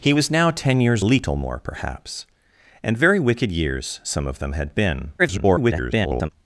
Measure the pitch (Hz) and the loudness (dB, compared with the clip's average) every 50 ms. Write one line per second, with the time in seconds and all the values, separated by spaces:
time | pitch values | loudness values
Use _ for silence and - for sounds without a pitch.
0 | - 143 143 151 147 - 151 160 170 165 160 - - 139 127 127 123 117 120 107 | 4 4 2 4 2 2 0 2 2 2 0 0 0 2 2 4 4 4 2 2
1 | 95 107 131 127 - - 71 71 69 64 62 62 _ - - - - 67 64 - | 2 2 2 2 2 -2 -4 -2 -4 -6 -8 -8 _ -10 -10 -8 -8 -10 -10 -12
2 | _ - - - - _ _ _ _ _ _ _ _ - _ _ - 110 110 117 | _ -16 -16 -16 -16 _ _ _ _ _ _ _ _ -20 _ _ -4 -4 0 2
3 | 151 180 202 202 147 120 117 - 135 104 87 82 80 71 65 65 - - - - | 4 4 4 4 2 2 2 0 -2 -2 0 0 0 0 -2 -4 -6 -10 -12 -10
4 | _ - - - 71 67 69 - 73 69 71 78 73 71 - 107 107 92 73 65 | _ -6 -4 -4 -2 -4 -4 -6 -6 -6 -4 -4 -6 -4 -2 -2 0 0 -2 -4
5 | 65 67 - - 185 151 92 95 95 98 90 85 117 117 - - 64 60 - 113 | -6 -10 -2 -2 -2 -2 -2 0 4 4 4 4 4 0 0 0 -4 -2 0 0
6 | 98 73 65 60 82 76 _ _ _ | 0 0 -2 -2 -4 -4 _ _ _